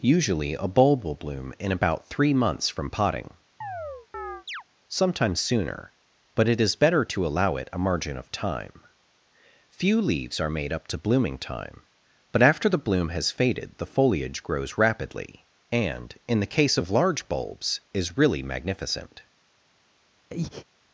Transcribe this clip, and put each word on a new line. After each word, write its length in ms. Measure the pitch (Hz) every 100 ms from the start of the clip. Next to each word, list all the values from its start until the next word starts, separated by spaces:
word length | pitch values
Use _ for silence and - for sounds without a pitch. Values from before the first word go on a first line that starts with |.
Usually 540 | 120 175 120 82 73
a 120 | 76 95
bulb 360 | 107 135 139
will 120 | 90
bloom 380 | 73 73 69 65 -
in 120 | 98
about 360 | 92 85 80 -
three 260 | - 143
months 360 | 135 113 71 -
from 200 | - 71
potting, 460 | - 101 71 - - _ _ 831 719 605 508 453 403 381 370 - - - _ _
sometimes 540 | - 185 - 113 87
sooner, 520 | - 120 78 50 50 _ _ _ _ -
but 100 | 110
it 140 | 113
is 160 | 107 -
better 280 | 151 170 113
to 200 | - 82
allow 300 | 78 95 67
it 120 | 67
a 60 | 90
margin 380 | 95 87 78 65
of 140 | -
time. 500 | - 101 65 50 - _ _ _ _ _ _ _ _ _
Few 320 | - 185 226
leaves 380 | 185 78 62 -
are 120 | 78
made 220 | 78 73
up 140 | 80 -
to 120 | 80
blooming 380 | 104 131 92 65
time, 460 | - 60 50 50 _ _ _ _ _
but 120 | 107
after 260 | 127 151 214
the 180 | 175
bloom 240 | 110 92 82
has 220 | 85 -
faded 480 | - 127 - - -
the 80 | 87
foliage 560 | - 135 87 65 67
grows 340 | - 71 67 -
rapidly 720 | 110 110 67 52 50 - _ _ _
and, 420 | 120 98 62 60 - -
in 120 | 113
the 140 | 101
case 220 | - 147 -
of 140 | 85
large 360 | 107 185 156 -
bulbs, 520 | 69 55 - - - _
is 240 | 98 87 87
really 240 | 147 76
magnificent. 800 | 67 64 80 95 - - - - - _ _ _ _ _ _ _ _ _ _ - 170 - - _ _